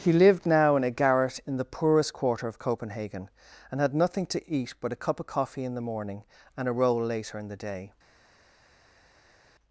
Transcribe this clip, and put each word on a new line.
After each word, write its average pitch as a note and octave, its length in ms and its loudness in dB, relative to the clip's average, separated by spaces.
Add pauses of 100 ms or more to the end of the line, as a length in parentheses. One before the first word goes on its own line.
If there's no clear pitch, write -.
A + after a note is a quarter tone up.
He F3 100 4
lived F3+ 340 6
now D#3 300 6
in C3 60 2
a B2 60 0
garret C3 560 2
in C3+ 120 -4
the B2+ 80 -4
poorest D#3 460 2
quarter A#2+ 360 -2
of A2+ 100 -8
Copenhagen G#2+ 720 -6 (400)
and C3 100 -6
had C#3+ 140 0
nothing F3 340 0
to - 220 -6
eat C3 320 -4
but A#2+ 100 -4
a A#2+ 40 -6
cup - 240 -4
of E3 80 -10
coffee C3+ 360 -4
in B2+ 120 -6
the A#2+ 60 -6
morning G#2 420 -8 (340)
and B2+ 100 -4
a B2+ 40 -2
roll A#2+ 320 2
later A2+ 340 -6
in G#2 120 -10
the G2+ 80 -10
day. G2 360 -10 (1800)